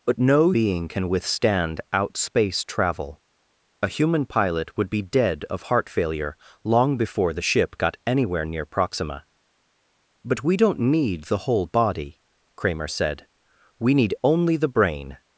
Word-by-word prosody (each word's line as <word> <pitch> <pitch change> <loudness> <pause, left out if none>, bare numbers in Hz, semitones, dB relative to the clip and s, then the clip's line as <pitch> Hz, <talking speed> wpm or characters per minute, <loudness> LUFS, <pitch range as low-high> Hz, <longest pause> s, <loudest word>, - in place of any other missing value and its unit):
"But 120 - +1
no 145 +7 +5
being 95 - +1
can 90 +2 -4
withstand 90 -2 0
outspace 95 -4 +1
travel. 70 +1 -3 0.6
A - - +2
human 155 -1 +1
pilot 85 -8 -1
would 105 -3 -1
be 105 0 -2
dead 95 - 0
of - - -7
heart - - 0
failure 75 -2 -3 0.3
long 120 +5 +3
before 115 -3 -1
the - - -2
ship - - +2
got - - -1
anywhere 115 -11 0
near 80 -1 -6
Proxima." 70 -1 -3 1.0
"But - - -3
we 175 +3 +3
don't 210 -2 +3
need 120 - +1
the - - -3
whole 90 - +1
body," 100 -12 -1 0.3
Kramer 80 -1 -2
said. - - -3 0.5
"We 125 +4 +4
need 125 -7 +3
only 165 +1 +4
the 155 -1 +1
brain." 75 - 0
105 Hz, 150 wpm, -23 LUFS, 80-135 Hz, 1.0 s, no